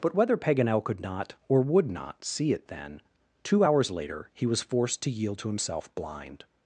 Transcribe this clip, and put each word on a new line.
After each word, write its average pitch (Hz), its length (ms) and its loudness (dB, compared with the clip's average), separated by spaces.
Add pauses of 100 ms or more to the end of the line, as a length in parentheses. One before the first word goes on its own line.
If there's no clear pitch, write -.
But 170 140 0
whether 233 200 4
Paganel 120 480 2
could 101 160 -4
not 95 360 -6 (120)
or 135 140 6
would 151 280 2
not 73 360 -10
see 151 260 -2
it - 160 -2
then, 73 340 -12 (420)
two 202 200 4
hours 147 300 4
later 76 420 -8
he 123 140 -2
was 113 160 2
forced 120 400 -2
to 143 80 -2
yield 107 300 -4
to 110 100 -6
himself 92 460 -6
blind. 73 500 -10 (200)